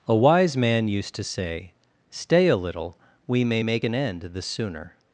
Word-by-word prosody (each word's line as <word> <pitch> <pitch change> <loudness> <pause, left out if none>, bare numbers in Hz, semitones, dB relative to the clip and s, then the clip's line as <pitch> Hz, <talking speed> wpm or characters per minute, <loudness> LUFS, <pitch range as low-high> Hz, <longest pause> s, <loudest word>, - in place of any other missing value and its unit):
A 115 - +3
wise 155 +6 +5
man 115 -2 +2
used 100 -1 -4
to 105 - -6
say, 90 -2 -7 0.4
''Stay 175 +1 +3
a - - +4
little, 90 -4 -7 0.3
we 125 0 +1
may 115 -2 0
make 115 +1 -1
an 120 -1 -1
end 125 -11 -3
the 95 - -8
sooner.'' 90 -6 -7
115 Hz, 185 wpm, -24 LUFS, 95-125 Hz, 0.4 s, wise